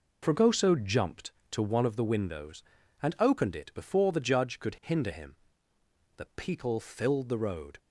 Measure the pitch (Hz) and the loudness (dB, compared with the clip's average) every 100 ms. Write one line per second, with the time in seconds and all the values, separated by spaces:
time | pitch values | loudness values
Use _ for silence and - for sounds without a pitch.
0 | _ _ - 151 233 220 196 165 98 113 | _ _ 0 4 4 6 4 4 2 2
1 | 92 - - _ _ - 107 117 120 107 | 0 -4 -18 _ _ -4 0 2 2 0
2 | 113 110 95 76 76 78 _ _ _ _ | 0 0 -2 -6 -10 -16 _ _ _ _
3 | 143 - 247 269 107 80 - - - 190 | -4 2 2 4 0 -2 -10 -12 -2 2
4 | 196 165 127 131 120 - 110 - - 165 | 2 0 0 0 0 -4 -8 -8 -4 -2
5 | 107 80 71 - _ _ _ _ _ _ | -2 -6 -14 -18 _ _ _ _ _ _
6 | _ - - - - 165 123 113 - - | _ -16 -14 -10 -6 -4 -2 -4 -6 -2
7 | 123 139 123 117 107 85 71 - _ | 0 0 -2 -2 -2 -4 -10 -18 _